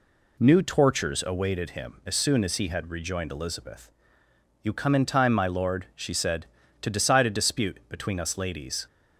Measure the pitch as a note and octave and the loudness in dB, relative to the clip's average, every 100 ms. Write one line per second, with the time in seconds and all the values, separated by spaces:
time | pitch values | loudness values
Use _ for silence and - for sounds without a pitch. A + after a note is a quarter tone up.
0 | _ _ _ _ A#2 F3+ F3 - C#3 - | _ _ _ _ 6 8 6 4 4 4
1 | D2+ C#2+ - F2+ F#2+ F2+ E2+ - B1 - | -4 -4 -4 -2 -2 -2 -4 -8 -12 -12
2 | - - - C3+ F#2 - F#2+ E2+ D#2+ E2+ | -6 -2 2 2 2 -2 -2 -4 -6 -8
3 | E2+ F2+ D#2 C#2+ E2+ - - - - _ | -6 -6 -6 -6 -6 -8 -12 -18 -20 _
4 | _ _ _ _ _ _ G#2+ - C#3+ C#3 | _ _ _ _ _ _ -8 -2 2 2
5 | C3 C#3 B2+ A2 F#2 F2+ F#2 F#2 - - | 2 2 4 2 0 0 -2 -2 -6 -12
6 | - F2 F2+ E2 - _ _ _ A#2+ G2+ | -6 -4 -2 -4 -8 _ _ _ -6 -2
7 | - C3+ A#2+ G#2 - - G2 - _ G#2+ | 2 4 2 0 -2 -2 -4 -4 _ -8
8 | - F#2 D#2+ - F#2 D#2+ C2 - - _ | -6 -4 -4 -4 -6 -8 -8 -10 -10 _
9 | _ | _